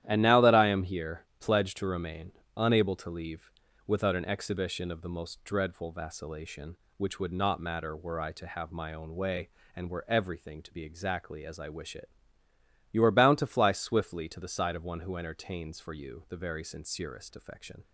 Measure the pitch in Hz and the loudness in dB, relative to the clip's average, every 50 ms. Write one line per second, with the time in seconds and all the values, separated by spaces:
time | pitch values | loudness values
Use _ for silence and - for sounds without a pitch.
0 | _ - 107 107 107 113 120 123 120 117 113 110 107 104 101 95 92 90 95 87 | _ 2 4 6 8 8 10 10 10 10 10 10 8 6 4 2 0 -2 -4 -4
1 | 80 80 82 - _ _ _ _ - - 107 104 101 95 - - 101 95 92 85 | -4 -6 -8 -10 _ _ _ _ 0 2 2 4 2 0 -4 -6 -4 -2 -2 -2
2 | 85 78 80 80 82 92 _ - _ _ _ 107 110 117 117 110 101 95 95 - | -4 -6 -8 -10 -14 -16 _ -20 _ _ _ 0 4 6 6 6 6 4 0 -4
3 | - 87 85 85 82 80 80 82 _ _ _ _ _ _ _ _ _ - 104 101 | -6 -8 -6 -6 -6 -6 -8 -10 _ _ _ _ _ _ _ _ _ -2 0 2
4 | - 101 90 90 80 - 101 - - - 101 90 92 87 - - 92 87 85 80 | 2 2 2 2 0 -2 -4 -4 -2 -4 -2 -2 -2 -4 -4 -6 -4 -6 -6 -6
5 | 82 87 87 85 85 - - - _ - 104 101 95 92 85 - 87 85 82 87 | -6 -8 -6 -6 -6 -8 -10 -16 _ -2 0 0 0 0 -2 -8 -10 -8 -6 -8
6 | 80 80 - - - 78 78 76 82 - - 73 71 80 82 _ _ _ _ - | -8 -8 -10 -10 -10 -10 -8 -10 -10 -12 -12 -12 -12 -12 -14 _ _ _ _ -4
7 | 98 95 - - 95 85 87 92 98 101 90 - 85 85 85 82 80 78 78 78 | -4 -4 -2 -4 -4 -2 0 2 2 2 2 0 -2 -4 -4 -4 -4 -6 -8 -8
8 | 87 85 82 82 78 78 80 - 85 82 - 85 82 80 82 82 80 78 80 80 | -6 -6 -4 -4 -4 -6 -8 -10 -14 -10 -8 -8 -8 -6 -6 -8 -8 -6 -8 -10
9 | 80 80 82 87 95 95 92 87 - - _ _ _ _ _ 92 90 87 90 85 | -10 -8 -4 -2 -2 -2 -2 -4 -6 -10 _ _ _ _ _ -10 -8 -6 -6 -6
10 | - - 113 117 98 92 85 - _ - 76 78 - - _ 85 80 78 80 82 | -2 2 0 0 2 0 -8 -10 _ -14 -14 -14 -16 -14 _ -10 -10 -10 -10 -6
11 | 98 95 92 85 - - 78 78 76 78 80 80 76 76 78 80 78 - - - | -4 -4 -4 -4 -6 -10 -12 -10 -10 -10 -10 -10 -10 -10 -10 -10 -12 -10 -12 -14
12 | - _ _ _ _ _ _ _ _ _ _ _ _ _ _ _ _ _ - 110 | -14 _ _ _ _ _ _ _ _ _ _ _ _ _ _ _ _ _ 2 4
13 | 113 113 98 120 127 139 147 - 143 123 - 123 110 101 98 - - - 117 110 | 4 6 8 8 8 8 8 6 2 0 4 4 4 4 4 2 -4 0 2 0
14 | 98 - - 85 80 80 - - 90 87 - - 90 87 85 85 82 90 85 82 | 0 0 -6 -8 -8 -8 -8 -12 -10 -8 -4 -2 -2 -2 -2 -4 -6 -6 -6 -6
15 | - 95 92 87 85 80 80 - - - 95 87 82 80 78 - - - 80 76 | -6 -6 -6 -6 -6 -8 -8 -10 -10 -8 -8 -8 -8 -10 -12 -12 -12 -12 -10 -10
16 | 69 67 60 - - _ 92 85 92 87 80 80 78 - - 78 78 - - - | -10 -10 -12 -14 -12 _ -10 -6 -6 -6 -4 -6 -8 -10 -12 -12 -10 -10 -8 -6
17 | 90 73 60 53 - - - - _ - - - - - - - - _ | -6 -8 -8 -12 -16 -16 -18 -16 _ -16 -16 -16 -16 -18 -18 -18 -18 _